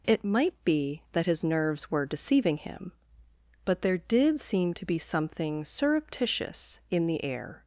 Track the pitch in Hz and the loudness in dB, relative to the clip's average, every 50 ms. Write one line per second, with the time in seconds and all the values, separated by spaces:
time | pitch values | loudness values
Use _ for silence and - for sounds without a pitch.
0 | - - 220 208 - 202 202 226 294 359 - _ _ 180 156 151 143 139 147 156 | 4 2 2 2 2 0 0 2 2 0 -2 _ _ 2 2 2 0 -2 -6 -8
1 | _ _ - 170 165 180 165 160 - 160 160 160 156 156 151 147 - - 160 147 | _ _ -2 0 2 2 0 2 2 0 2 2 2 0 -2 -4 -4 -2 -2 -2
2 | 143 139 - 143 - - 277 277 - 180 147 151 - - - - 196 175 - _ | -2 -2 -4 -6 0 2 2 4 4 2 -2 -2 -6 -12 -12 -12 -12 -14 -14 _
3 | _ _ - - - - _ _ _ _ - _ _ - 185 - - 190 185 180 | _ _ -20 -20 -20 -20 _ _ _ _ -20 _ _ -2 -2 2 2 0 0 0
4 | - - 226 240 277 311 311 294 - - - 185 180 175 175 - 175 - 170 160 | 0 2 4 4 4 4 2 0 -2 0 0 2 2 0 -2 -4 -4 -4 -2 -2
5 | - - - 160 156 160 - - 165 151 151 151 156 - - - 285 294 302 311 | -2 -2 -2 -2 -2 -2 -4 -4 -4 -2 -2 -4 -4 -4 -2 0 2 2 2 0
6 | 302 - - - 247 226 - - - - - - - - - - _ _ 185 175 | -2 -4 -4 -2 -2 -2 0 -4 -4 -6 -6 -8 -8 -8 -8 -10 _ _ 0 0
7 | 165 165 165 - - 139 127 120 - 123 - - _ | 0 0 0 -2 -4 -4 -6 -6 -8 -12 -14 -16 _